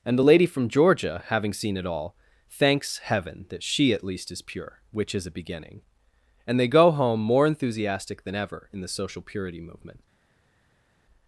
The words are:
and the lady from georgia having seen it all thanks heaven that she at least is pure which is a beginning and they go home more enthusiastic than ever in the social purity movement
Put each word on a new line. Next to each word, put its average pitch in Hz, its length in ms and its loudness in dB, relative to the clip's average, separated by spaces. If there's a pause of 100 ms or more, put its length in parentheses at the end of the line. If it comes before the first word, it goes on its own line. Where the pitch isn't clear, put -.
and 120 140 0
the 135 60 4
lady 165 240 8
from 127 220 -2
georgia 135 580 2
having 107 260 -2
seen 101 240 -4
it 92 100 -4
all 82 280 -6 (360)
thanks 139 540 0
heaven 95 460 -4
that 87 120 -10
she 139 300 2
at 95 120 -2
least 92 260 -8
is 87 120 -12
pure - 340 -14 (160)
which 107 220 -4
is 92 120 -4
a 90 40 -10
beginning 85 520 -12 (640)
and 120 120 0
they 127 100 4
go 156 220 8
home 123 320 0
more 123 240 4
enthusiastic 107 800 -4
than 95 100 -8
ever 98 380 -8
in 101 80 -10
the 90 80 -10
social 95 340 -8
purity 90 380 -10
movement 85 400 -18 (1300)